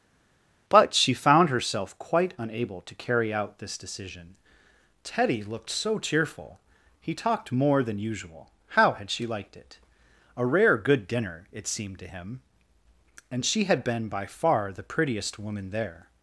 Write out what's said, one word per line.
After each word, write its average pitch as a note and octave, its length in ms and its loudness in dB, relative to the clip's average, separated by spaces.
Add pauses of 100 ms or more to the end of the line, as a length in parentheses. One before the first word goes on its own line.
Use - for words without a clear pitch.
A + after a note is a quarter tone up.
(680)
But G3+ 240 8
she - 200 2
found D3+ 360 6
herself A2 480 -4
quite F3+ 400 0
unable A2 440 -6
to - 140 -16
carry A#2 380 0
out G#2 260 -6
this - 180 -10
decision. F2+ 580 -14 (680)
Teddy C#3 400 0
looked A2 260 -10
so G#3+ 300 -2
cheerful. - 600 -2 (400)
He - 140 -6
talked - 380 -2
more C3+ 320 4
than G#2+ 160 -4
usual. F#2 500 -8 (200)
How G#3+ 240 6
had - 160 -12
she - 180 -4
liked G#2+ 280 -8
it? - 220 -20 (580)
A B2 100 0
rare F3 320 4
good A2 300 2
dinner, F#2+ 440 -4
it G#2+ 160 -10
seemed G2 320 -8
to F#2 80 -16
him. G2 340 -12 (920)
And B2+ 140 -4
she A3 200 0
had F3 200 2
been A#2 240 -2
by G2 180 -6
far A2 460 0
the F#2+ 100 -12
prettiest B2 560 -4
woman G2+ 320 -8
there. F#2 380 -6 (140)